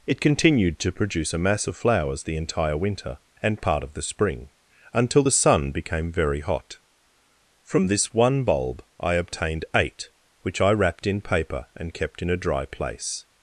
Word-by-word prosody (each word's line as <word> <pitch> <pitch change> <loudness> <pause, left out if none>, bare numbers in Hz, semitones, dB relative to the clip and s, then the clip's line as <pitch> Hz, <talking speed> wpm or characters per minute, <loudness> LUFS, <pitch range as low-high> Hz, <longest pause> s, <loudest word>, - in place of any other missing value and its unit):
It 140 - -1
continued 140 - +4
to 90 - 0
produce 85 -7 -2
a 85 - -2
mass 100 +3 +1
of - - -5
flowers 70 -2 +1
the 80 0 -5
entire 80 -1 -2
winter 100 +2 -5 0.2
and 110 0 0
part - - 0
of - - -12
the - - -9
spring, - - -2 0.4
until 125 +5 +4
the 135 -1 +2
sun 70 - +6
became 80 +3 -4
very 70 -3 0
hot. - - -5 0.8
From 95 0 +1
this 100 +4 +2
one 125 +4 +4
bulb 65 - -1 0.2
I 85 +1 0
obtained 80 -2 -3
eight, - - 0 0.3
which - - -4
I 95 +1 +6
wrapped 100 -4 +1
in 100 0 0
paper 80 -4 -2
and 85 +1 -9
kept - - -6
in 90 - -2
a 90 - +1
dry 70 -7 -2
place. - - -6
90 Hz, 180 wpm, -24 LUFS, 80-105 Hz, 0.8 s, sun